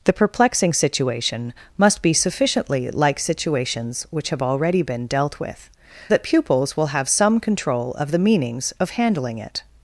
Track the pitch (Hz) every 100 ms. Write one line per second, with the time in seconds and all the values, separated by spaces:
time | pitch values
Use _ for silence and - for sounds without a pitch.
0 | - - 208 - 247 - 180 156 143 -
1 | 127 120 - 117 120 - - - 202 -
2 | 170 156 190 - 269 247 - 139 123 -
3 | 147 139 - 160 170 139 127 117 117 123
4 | - 156 - 139 131 135 165 180 147 120
5 | 120 139 147 - - - - _ _ -
6 | - 214 - 330 311 131 139 - 151 147
7 | 131 - 208 226 220 202 - 123 120 -
8 | 143 170 202 214 123 120 - - 180 -
9 | 233 175 127 113 107 - - _